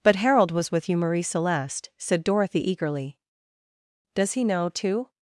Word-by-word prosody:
"But 210 -1 +8
Harold 215 -3 +5
was 170 0 -1
with 165 +1 -1
you, 180 - +2
Marie 170 0 +1
Celeste," 170 -5 -2
said 175 -3 -1
Dorothy 200 +1 +2
eagerly; 145 -6 -4 1.0
"does 195 0 +1
he 255 - -1
know, 180 -6 +1
too?" 205 +7 -3
175 Hz, 160 wpm, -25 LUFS, 165-200 Hz, 1.0 s, But